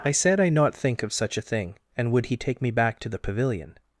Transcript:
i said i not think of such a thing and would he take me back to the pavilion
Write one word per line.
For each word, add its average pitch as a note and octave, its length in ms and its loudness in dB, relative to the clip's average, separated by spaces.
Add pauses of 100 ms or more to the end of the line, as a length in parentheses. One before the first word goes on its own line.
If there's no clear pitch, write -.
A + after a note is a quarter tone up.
i C#3+ 80 0
said F#3 280 2
i F#3 100 4
not D3+ 240 4
think B2 300 -2
of G#2 100 -6
such - 240 -2
a G#2+ 40 -4
thing G2+ 340 -6 (200)
and A#2+ 160 0
would B2 160 2
he B2 100 -2
take - 240 -4
me B2 100 0
back A#2 300 0
to - 80 -8
the A2 100 -8
pavilion G2+ 580 -4 (220)